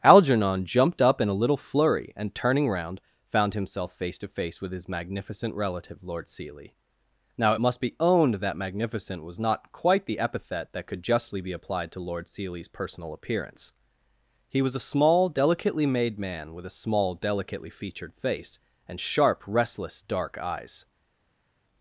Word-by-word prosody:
Algernon 110 - +9
jumped 130 - +4
up 130 +1 +6
in 105 - +3
a - - +1
little 120 +8 +3
flurry, 150 +4 +2
and, 105 -1 -6
turning 135 +3 +3
round, 90 -1 -4 0.3
found 105 -2 +3
himself 95 -3 -4
face 90 -1 -5
to 100 - -9
face 85 -4 -6
with 95 -1 -7
his 90 -1 -9
magnificent 95 +5 -5
relative, 95 -4 -5
Lord 85 -2 -7
Seely. - - -11 0.6
Now 110 -2 +5
it 115 - -1
must 125 +1 +2
be 125 - -2
owned 165 - +6
that 90 - -2
"magnificent" 95 -2 -5
was 85 +1 -12
not 110 -1 -1
quite 190 +3 +3
the - - -4
epithet - - -4
that - - -7
could 90 - -8
justly 120 -1 0
be 90 0 -6
applied 85 -1 -5
to 95 - -10
Lord 85 0 -6
Seely's 90 -4 -7
personal - - -8
appearance. - - -6 0.7
He 135 - +1
was 130 -1 +1
a 135 - -2
small, 165 +6 +5
delicately 155 +2 +2
made 120 -5 +1
man, 85 -5 -7
with 90 +2 -12
a 95 - -9
small, 100 -5 0
delicately 100 +2 -4
featured - - -10
face, - - -3 0.3
and - - -8
sharp, - - +3
restless 115 +3 0
dark - - -4
eyes. - - -5
105 Hz, 170 wpm, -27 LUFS, 90-125 Hz, 0.7 s, Algernon